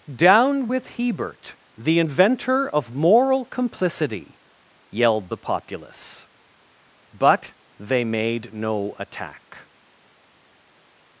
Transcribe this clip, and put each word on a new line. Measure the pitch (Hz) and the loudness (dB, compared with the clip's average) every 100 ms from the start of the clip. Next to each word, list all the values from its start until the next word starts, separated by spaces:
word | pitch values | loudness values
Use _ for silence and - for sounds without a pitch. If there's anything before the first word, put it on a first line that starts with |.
| - | -14
"Down | 120 170 214 269 277 | 2 6 6 4 0
with | 233 254 254 - | -2 -4 -6 -4
Hebert, | 247 160 92 - - - _ - | -4 -2 -6 -8 -20 -20 _ -6
the | 123 165 | 0 2
inventor | 160 139 202 247 - 262 269 | 2 4 4 4 0 -2 0
of | 151 - | -2 -4
moral | 123 160 226 269 269 240 | 0 4 4 4 0 -2
complicity!" | - 247 - 180 - 139 104 71 - _ _ _ _ _ | -4 -4 -2 -4 -2 -4 -4 -10 -20 _ _ _ _ _
yelled | 104 117 110 92 | 2 2 2 -4
the | 107 | -8
populace, | - 92 - 90 78 - - - - _ _ _ _ _ _ _ _ | -4 -6 -6 -14 -12 -18 -18 -18 -20 _ _ _ _ _ _ _ _
but | 101 135 190 - - _ - | 2 4 4 -2 -20 _ -18
they | 104 127 | -2 0
made | 117 110 113 117 110 | 0 -2 -2 -4 -8
no | 110 110 107 101 - | -6 -4 -2 -4 -8
attack. | 101 - 85 - _ - - _ _ _ _ _ _ _ _ _ _ _ _ _ _ _ | -12 -10 -12 -14 _ -20 -20 _ _ _ _ _ _ _ _ _ _ _ _ _ _ _